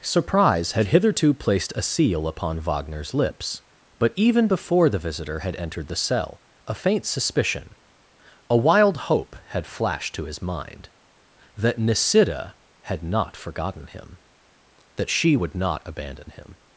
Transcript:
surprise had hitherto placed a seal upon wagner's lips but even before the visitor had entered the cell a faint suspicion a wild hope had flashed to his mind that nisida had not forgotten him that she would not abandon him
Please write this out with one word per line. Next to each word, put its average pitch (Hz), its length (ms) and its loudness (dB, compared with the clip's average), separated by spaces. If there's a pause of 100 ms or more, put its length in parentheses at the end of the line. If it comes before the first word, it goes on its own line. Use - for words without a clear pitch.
surprise 151 680 2
had 107 160 2
hitherto 165 460 4
placed - 420 0
a 107 60 -2
seal 87 460 2
upon 80 320 -4
wagner's 76 540 -4
lips - 480 -2 (380)
but 233 160 4
even 226 320 4
before 180 420 2
the 104 100 2
visitor 78 420 -6
had 92 180 -4
entered 82 300 -6
the - 80 -6
cell - 460 -4 (240)
a 113 80 -6
faint 196 320 0
suspicion - 680 -4 (760)
a 120 60 4
wild 175 420 4
hope - 380 -2 (120)
had 87 180 -4
flashed - 500 -4
to 78 80 -4
his 76 180 -8
mind 87 480 -8 (680)
that 113 220 2
nisida 110 800 2 (260)
had 85 220 -6
not 95 320 0
forgotten 82 500 -8
him - 320 -18 (800)
that - 140 -4
she 160 260 4
would 90 220 0
not 90 300 -2
abandon 71 440 -10
him - 280 -20 (180)